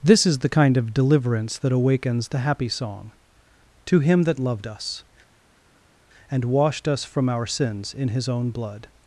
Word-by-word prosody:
This 210 Hz, +5 st, +8 dB
is 160 Hz, -7 st, +2 dB
the 145 Hz, -, -1 dB
kind 145 Hz, -4 st, +5 dB
of 115 Hz, -4 st, -2 dB
deliverance 125 Hz, -5 st, +2 dB
that 135 Hz, -3 st, -1 dB
awakens 125 Hz, -2 st, +1 dB
the 140 Hz, -, -3 dB
happy 135 Hz, -1 st, -1 dB
song, 110 Hz, -1 st, -7 dB, 0.7 s
"To 180 Hz, -, +4 dB
him 175 Hz, +3 st, +4 dB
that 165 Hz, -4 st, 0 dB
loved 125 Hz, -5 st, -3 dB
us, 65 Hz, -, -8 dB, 1.3 s
and 130 Hz, -2 st, -1 dB
washed 145 Hz, +5 st, +1 dB
us 140 Hz, -4 st, 0 dB
from 135 Hz, -3 st, -2 dB
our 120 Hz, -1 st, -2 dB
sins 105 Hz, -7 st, -4 dB
in 135 Hz, -1 st, -3 dB
his 130 Hz, +2 st, -3 dB
own 120 Hz, -1 st, -2 dB
blood." 110 Hz, -1 st, -10 dB
130 Hz, 170 wpm, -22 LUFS, 115-145 Hz, 1.3 s, This